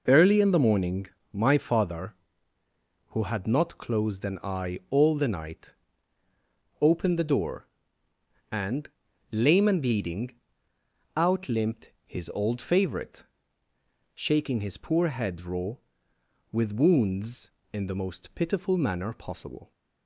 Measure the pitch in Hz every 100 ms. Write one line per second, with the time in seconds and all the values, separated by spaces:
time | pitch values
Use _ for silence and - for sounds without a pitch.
0 | - 139 185 208 202 175 120 104 90 95
1 | 95 _ _ 98 117 143 - 117 95 82
2 | 95 _ _ _ _ _ _ _ _ _
3 | _ 113 95 107 95 131 170 - - 110
4 | 107 98 101 95 98 95 90 92 _ 139
5 | 156 151 135 87 80 80 - _ _ _
6 | _ _ _ _ _ _ _ _ 151 165
7 | 185 170 151 127 80 65 _ _ _ _
8 | _ _ _ _ _ 107 98 135 147 _
9 | _ _ _ 110 127 180 208 190 127 110
10 | 87 87 123 _ _ _ _ _ _ _
11 | _ - 175 185 185 113 110 113 - _
12 | _ 92 82 104 107 120 - 180 185 92
13 | - - - _ _ _ _ _ _ _
14 | _ - - 151 147 120 98 - - 160
15 | 170 123 107 87 87 90 92 127 _ _
16 | _ _ _ _ _ 113 110 107 160 160
17 | 101 95 110 123 - _ _ 104 95 95
18 | 95 - - - 170 180 - 185 123 90
19 | 98 - - 82 - 64 - _ _ _